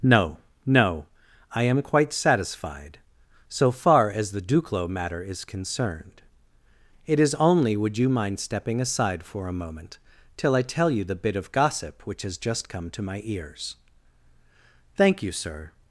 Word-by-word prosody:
"No, 105 -12 +5 0.3
no. 95 - +4 0.5
I 115 - 0
am 125 +3 +3
quite 150 +1 +2
satisfied, 75 - -1 0.5
so 130 -3 +3
far 130 -2 +6
as 105 -1 -4
the 100 0 -6
Duclos 95 - 0
matter 85 -2 -5
is 95 -1 -8
concerned. 95 -3 -6 0.8
It 150 -1 +2
is 155 0 +5
only 155 -8 +4
would 105 +1 -2
you 125 +1 +3
mind 105 -7 0
stepping 115 +2 -4
aside 110 -9 -1
for 95 0 -9
a 90 - -6
moment 85 -2 -10 0.4
till 130 - +2
I 130 - +4
tell 160 +7 +1
you 115 -9 -1
the 95 +1 -5
bit 105 +3 -3
of 95 -3 -6
gossip - - 0
which - - -7
has 95 -3 -7
just 115 +3 -4
come 85 -3 -9
to 105 - -9
my 100 0 -6
ears? 95 -9 -8 1.2
Thank 195 -1 +5
you, 100 -3 -4
sir. 80 -2 -8
105 Hz, 160 wpm, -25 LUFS, 90-130 Hz, 1.2 s, far